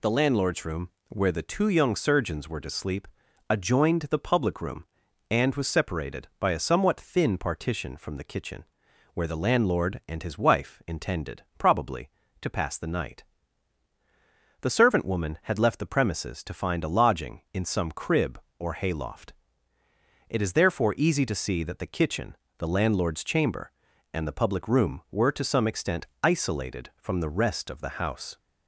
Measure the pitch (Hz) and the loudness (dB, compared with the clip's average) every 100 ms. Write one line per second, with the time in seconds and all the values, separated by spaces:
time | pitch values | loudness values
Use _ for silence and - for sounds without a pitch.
0 | 107 120 151 117 92 87 82 80 87 _ | 2 2 4 4 2 0 -4 -4 -6 _
1 | _ 110 95 82 - - 208 170 135 101 | _ 0 0 0 -6 -2 2 4 2 2
2 | - 143 107 78 73 78 71 - 98 95 | 2 2 2 -6 -6 -8 -8 -6 -4 -4
3 | - _ _ _ _ 107 92 127 156 170 | -6 _ _ _ _ -2 2 4 4 2
4 | 151 151 - 175 113 - 78 - - _ | 0 -4 0 0 0 -2 -8 -8 -14 _
5 | _ _ _ 113 127 139 135 165 - 85 | _ _ _ 2 2 0 0 0 0 -4
6 | 69 69 - _ 98 82 - 175 190 - | -4 -8 -14 _ 0 0 2 2 2 0
7 | - 180 151 92 92 82 - 110 71 64 | -2 0 2 0 -2 -2 -4 -4 -6 -10
8 | - 71 - 95 - - - _ _ _ | -8 -8 -6 -8 -8 -14 -16 _ _ _
9 | _ - 82 80 98 127 101 87 87 82 | _ -4 -2 0 2 4 4 4 2 -2
10 | - 82 87 78 139 92 - - - 82 | -8 -6 -6 0 2 2 0 -16 -8 -6
11 | - 87 67 - _ _ 185 92 67 64 | -2 -2 -4 -10 _ _ 4 4 0 -10
12 | - _ _ _ - - 73 - 82 87 | -12 _ _ _ -6 -4 -4 -4 -4 -4
13 | 67 - - _ _ _ _ _ _ _ | -6 -10 -20 _ _ _ _ _ _ _
14 | _ _ _ _ _ _ 127 - 240 151 | _ _ _ _ _ _ -2 6 6 6
15 | - 92 78 80 - 104 117 - 95 139 | 0 -2 -2 -6 -4 2 2 2 -2 0
16 | 123 80 62 58 - 95 95 87 78 92 | 2 0 -8 -12 -12 -4 -2 -2 0 4
17 | 117 85 65 57 _ 95 90 - 82 - | 4 4 -4 -12 _ -6 -2 -2 -2 -6
18 | - 160 76 62 _ _ 85 80 95 80 | 0 2 2 -4 _ _ -6 -2 -4 -2
19 | 60 - - - _ _ _ _ _ _ | -6 -10 -20 -20 _ _ _ _ _ _
20 | _ _ _ 110 98 143 185 - 110 98 | _ _ _ -2 0 4 4 4 0 2
21 | 156 147 120 104 - 87 78 - 87 - | 2 2 0 -2 0 0 -2 -6 -10 -2
22 | 165 - 55 - _ _ 82 92 110 101 | -2 -2 -10 -16 _ _ -2 2 2 2
23 | 85 78 - 160 143 80 50 _ _ _ | 0 -2 -2 0 0 -2 -12 _ _ _
24 | _ 80 78 - 113 95 - 127 90 67 | _ -4 -4 0 0 0 2 2 2 -2
25 | _ - 123 - 127 135 110 - - 85 | _ 0 0 0 0 2 0 -2 -4 -4
26 | - _ 156 175 - 76 65 62 - _ | -6 _ 0 0 -2 -4 -6 -10 -14 _
27 | - 92 80 80 113 - - - 71 - | -4 -2 -2 0 0 0 -10 -10 -10 -4
28 | 85 - - - _ _ | -6 -6 -14 -16 _ _